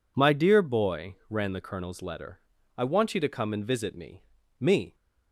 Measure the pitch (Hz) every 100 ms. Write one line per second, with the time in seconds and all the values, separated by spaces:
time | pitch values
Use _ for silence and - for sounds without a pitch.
0 | _ 127 143 143 170 214 165 113 101 82
1 | 90 95 _ 107 101 95 - 95 90 90
2 | 90 78 73 98 _ _ _ - 131 180
3 | 226 196 147 - 107 104 104 127 104 -
4 | 82 - _ _ _ _ 135 185 87 _
5 | _ _ _